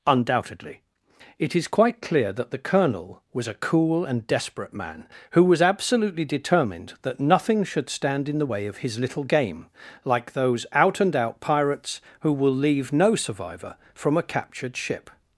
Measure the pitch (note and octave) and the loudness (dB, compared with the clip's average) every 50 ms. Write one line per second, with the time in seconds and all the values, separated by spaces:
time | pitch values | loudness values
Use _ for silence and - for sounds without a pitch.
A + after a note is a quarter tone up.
0 | _ D3+ C3+ B2 A#2+ C3+ B2+ A#2 - - G#2+ - - - - _ _ _ _ _ | _ 4 4 4 4 2 0 0 -2 -4 -14 -14 -14 -16 -16 _ _ _ _ _
1 | _ _ _ _ - - _ _ D#3+ D3 - F3 - - - - A3 A#3+ A#3+ _ | _ _ _ _ -20 -20 _ _ -4 0 0 -2 -2 2 4 4 4 4 2 _
2 | - - E3+ D3 A2+ G2 G2 A#2+ A#2+ - - C3 - - - G3 F#3+ C#3+ G#2+ F2 | -6 0 2 2 2 2 -2 -6 -6 -6 -8 -8 -4 2 2 4 4 2 0 -2
3 | F2 F#2+ - - _ _ - B2+ A#2 A2+ G#2 _ - - - E3 E3 D#3+ D#3+ E3+ | -8 -14 -18 -20 _ _ -6 -6 -6 -6 -8 _ -2 2 2 2 4 2 0 -2
4 | F3+ D3+ B2 A#2 G#2+ - D3 A#2+ - - _ - G2 - - G2+ F2+ D#2+ D#2 - | -2 -2 -4 -4 -2 -2 -2 -2 -2 -6 _ -10 -12 -10 -10 -10 -10 -10 -10 -14
5 | - _ - - - _ - E3+ F3+ F3+ F3 D#3 E3+ F3+ G3+ - - - B3+ A#3+ | -18 _ -20 -20 -20 _ 4 4 6 6 6 6 6 2 2 0 0 0 0 2
6 | G#3+ G#3 E3+ D#3+ D#3+ C3+ D3+ C#3 - - F#3 F3 C#3 G#2 F2 E2+ F#2 - - _ | 2 0 -2 -4 -4 -2 -4 -4 0 2 4 4 4 0 -2 -8 -12 -16 -18 _
7 | - C3 B2+ - C#3 D3 F3+ F3+ - - A3 G#3+ F#3+ - - D#3+ C3 - - - | -8 -8 -4 -2 4 4 4 4 4 0 0 0 0 0 -2 -4 -4 -4 -6 -4
8 | - C#3 C#3 C#3 C#3 C#3+ D3 D3+ D3+ C3 A2 G#2 G2+ G#2 G2+ - - B2+ G#2+ A#2 | -2 -2 0 -2 -2 -2 -2 -2 -2 -2 -2 -4 -4 -6 -8 -6 -6 -6 -4 -4
9 | B2+ B2+ - D3+ C#3+ B2 D#3 D3+ C3+ G2 D#2+ D#2+ - _ _ - - - - - | -4 -4 -4 -6 -2 0 2 2 2 0 -6 -10 -14 _ _ -20 -20 -20 -20 -10
10 | _ C3+ B2 A#2+ A#2+ - - C#3 C3 B2+ B2 A#2 - - - C#3+ D#3+ F#3+ F#3 - | _ 0 0 0 0 -6 -4 0 0 0 0 0 -4 -2 4 4 4 4 4 2
11 | G3+ F#3 D3 C3+ A#2 A#2 - _ - - D3+ D3 D3 C#3+ C#3+ - - - - - | 0 0 2 0 -2 -2 -4 _ -2 0 2 2 2 0 -2 -4 -6 -12 -12 -12
12 | _ - - _ - D#3 D3 C3+ C3+ C#3 C3 C3 C#3 D3+ D3 C#3 C3 A#2+ C#3+ D3 | _ -20 -20 _ -2 -2 0 2 2 2 2 2 2 2 0 0 -2 -2 0 2
13 | F#3 A3 A#3 - - - G#2+ F#2+ F#2 F2 F2 F2+ - F#2+ - _ _ _ _ - | 2 2 2 0 -4 -6 -8 -8 -10 -12 -12 -12 -14 -14 -16 _ _ _ _ -4
14 | - D3+ D3 E3+ - - - D3+ - _ - - - B2 B2 - - - G#2+ - | -2 0 0 0 -2 -2 -6 -6 -6 _ -12 -10 -10 -10 -8 -10 -6 -6 -8 -8
15 | _ - - _ _ _ _ | _ -20 -20 _ _ _ _